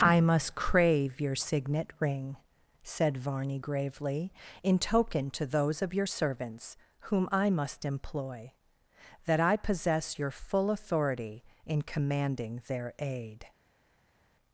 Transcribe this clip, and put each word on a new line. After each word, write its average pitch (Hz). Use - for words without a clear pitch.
"I 170
must 165
crave 156
your 139
signet 147
ring," 139
said 151
Varney 135
gravely, 143
"in 185
token 175
to 156
those 147
of 180
your 196
servants 123
whom 190
I 196
must 151
employ, 135
that 160
I 175
possess 160
your 143
full 196
authority 131
in 151
commanding 139
their 123
aid." 120